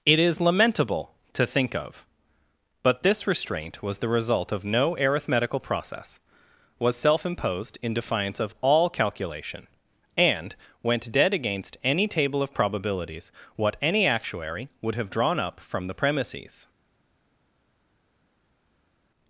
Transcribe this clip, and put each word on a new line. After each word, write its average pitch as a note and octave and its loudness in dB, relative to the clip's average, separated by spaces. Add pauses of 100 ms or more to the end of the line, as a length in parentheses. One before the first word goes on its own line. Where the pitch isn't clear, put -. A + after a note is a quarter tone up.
It D3+ 6
is E3 2
lamentable E3+ 2 (220)
to B2+ 2
think B2+ -2
of; - -8 (760)
but B2+ 4
this G3+ 2
restraint F#2 -4
was G2+ -2
the A#2 -2
result A2+ 2
of G2 -2
no B2 0
arithmetical C#3 0
process, - -6 (600)
was A#2+ 2
self D#3 2
imposed A2 -4
in A2+ -2
defiance G#2 -2
of G#2+ -4
all D#3 6
calculation, F#2+ -4 (500)
and A2 2 (260)
went A#2 -2
dead D#3+ 4
against G2+ -4
any D#3 0
table C#3+ 0
of C#3 -4
probabilities G2 -2 (260)
what G#2+ 0
any F3+ 0
Actuary F#2+ -4 (120)
would A2 -2
have G#2+ -4
drawn C#3 0
up F2+ -6
from - -6
the F#2 -6
premises. - -4 (2750)